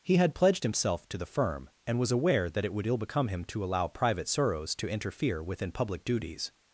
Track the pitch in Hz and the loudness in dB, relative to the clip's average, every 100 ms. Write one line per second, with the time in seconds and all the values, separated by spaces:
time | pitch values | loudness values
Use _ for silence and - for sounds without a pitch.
0 | - 180 175 - 190 190 113 - 107 85 | 4 4 4 6 4 4 0 0 0 -2
1 | - 90 87 - 110 69 67 _ - 120 | -4 -8 -4 0 0 -2 -10 _ -2 0
2 | 123 123 165 127 87 101 98 104 104 123 | 2 2 4 4 2 0 -2 -2 0 -2
3 | 107 147 123 92 87 113 92 92 85 - | -2 -2 0 -2 -6 -4 -2 0 -2 0
4 | 120 90 78 - 135 80 78 - 95 107 | 0 0 -2 0 0 0 -4 -6 -4 -4
5 | 101 - 143 80 82 90 95 - 117 87 | -6 -2 -2 -2 -4 -4 -6 -4 -4 -4
6 | - 117 80 82 - _ _ | -2 -2 -4 -10 -12 _ _